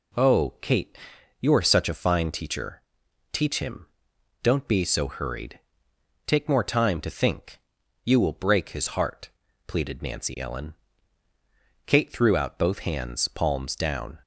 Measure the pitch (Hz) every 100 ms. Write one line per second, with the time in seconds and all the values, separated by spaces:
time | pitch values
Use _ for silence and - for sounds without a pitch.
0 | _ - 135 107 69 _ - 117 - -
1 | - - _ _ 131 139 - 104 90 80
2 | 90 87 82 - 76 - 53 - _ _
3 | _ _ _ - 151 - 135 87 - _
4 | _ _ _ _ 117 135 - 101 87 -
5 | 67 - 67 58 57 - _ _ _ _
6 | _ _ - 151 147 135 - 120 113 82
7 | 90 - 123 - - - _ _ _ _
8 | - 127 90 76 92 101 - - - -
9 | 80 - - _ _ _ - 90 71 65
10 | 69 57 - 62 64 62 76 - _ _
11 | _ _ _ _ _ _ _ _ - 147
12 | - - 117 85 69 _ 90 98 92 76
13 | 62 58 - - 80 67 65 - 80 67
14 | 55 -